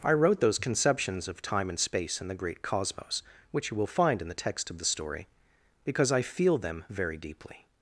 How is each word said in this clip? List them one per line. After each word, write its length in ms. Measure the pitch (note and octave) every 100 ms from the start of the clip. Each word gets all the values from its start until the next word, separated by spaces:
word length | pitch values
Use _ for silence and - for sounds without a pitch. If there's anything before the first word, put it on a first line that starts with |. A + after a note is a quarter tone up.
I 100 | C3+
wrote 260 | D#3 E3 G#3
those 180 | A2+ G2+
conceptions 680 | C3 A2 C#3+ C3+ - F#2+ E2+
of 160 | F2+
Time 260 | - G2+ F#2+
and 100 | E2+
Space 420 | - G2 E2 -
and 80 | F#2
the 60 |
Great 280 | F#2+ F2+ -
Cosmos, 580 | - G#2 F#2+ - - - - - _
which 180 | D3+ -
you 80 | G#2+
will 80 |
find 340 | G#2 - E3+ A2
in 100 | E2
the 40 |
text 380 | F2 - - -
of 80 | E2
the 60 |
story, 420 | E2 - D#2 D2+ - _ _ _ _ _
because 280 | - C#3 C3
I 120 | C3
feel 340 | B2 - F3+ D3+
them 280 | F2+ D#2+ -
very 280 | G2+ F2 D#2+
deeply. 520 | D#2 D#2 - - _ _